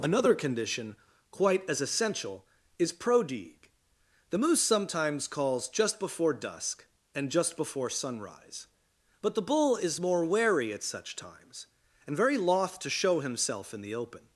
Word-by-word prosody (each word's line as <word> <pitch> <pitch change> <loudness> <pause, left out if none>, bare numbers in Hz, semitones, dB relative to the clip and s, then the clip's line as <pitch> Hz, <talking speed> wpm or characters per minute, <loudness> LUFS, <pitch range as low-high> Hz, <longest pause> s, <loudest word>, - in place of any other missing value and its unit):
Another - - +5
condition 115 -5 -3 0.3
quite 190 -1 +2
as 150 -2 +1
essential 140 - -1 0.3
is 170 -1 +2
prodigue. 240 +7 -1 0.6
The - - 0
moose 320 -2 +5
sometimes 160 -9 +1
calls 135 -4 -1
just 215 0 +1
before 165 -4 0
dusk 120 - -6 0.3
and 140 -1 -3
just 170 +1 +1
before 135 -5 -3
sunrise; 110 - -7 0.5
but 215 0 -1
the 220 - 0
bull 285 +1 +3
is 170 -5 -2
more 180 -1 +1
wary 205 - +3
at 100 - -9
such - - -6
times, - - -14 0.4
and 145 - -5
very 270 - +3
loth 185 -1 +2
to 140 - -5
show 175 +1 +3
himself 115 -7 -2
in 110 - -10
the 105 +2 -8
open. 120 0 -9
165 Hz, 150 wpm, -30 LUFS, 125-195 Hz, 0.6 s, Another